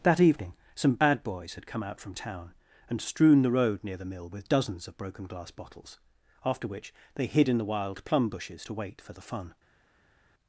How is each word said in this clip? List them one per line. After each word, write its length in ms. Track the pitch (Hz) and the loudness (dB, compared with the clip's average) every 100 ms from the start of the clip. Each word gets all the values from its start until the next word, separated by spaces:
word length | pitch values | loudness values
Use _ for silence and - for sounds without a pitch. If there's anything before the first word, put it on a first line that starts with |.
That 160 | 180 165 | 4 6
evening 340 | 175 147 90 - _ | 6 6 -6 -14 _
some 220 | - 143 | 0 2
bad 280 | 120 151 135 | 4 2 2
boys 300 | 117 92 85 | -4 -8 -10
had 140 | - - | -14 -10
come 160 | 113 | -8
out 160 | 101 104 | -8 -10
from 160 | 101 | -12
town 400 | 92 - 92 87 - _ _ _ | -12 -10 -10 -14 -20 _ _ _
and 120 | 117 | -6
strewn 400 | - - 160 143 | -6 4 6 8
the 100 | 127 | 6
road 320 | 127 120 101 | 2 2 0
near 140 | 101 92 | -6 -8
the 80 | 92 | -8
mill 240 | 92 87 | -10 -10
with 180 | 101 - | -12 0
dozens 400 | 139 131 87 - | 0 0 -8 -12
of 80 | - | -10
broken 300 | 95 92 95 | -10 -10 -12
glass 260 | 90 85 | -10 -12
bottles, 480 | - 87 - - - _ _ _ _ 131 | -14 -16 -18 -20 -20 _ _ _ _ -4
after 220 | 127 110 | -2 -6
which 260 | 98 - _ _ - | -8 -12 _ _ -6
they 100 | 120 | 0
hid 240 | 151 139 | 4 4
in 80 | 120 | 4
the 80 | 104 | 2
wild 400 | 107 98 98 - | -2 -4 -8 0
plum 240 | 147 117 | 2 2
bushes 360 | 95 - 85 | -2 -10 -14
to 100 | - | -10
wait 260 | 107 98 - | -8 -8 -12
for 140 | - | -18
the 80 | 90 | -18
fun. 320 | - 113 87 - _ _ _ _ _ _ _ _ | -10 -10 -10 -18 _ _ _ _ _ _ _ _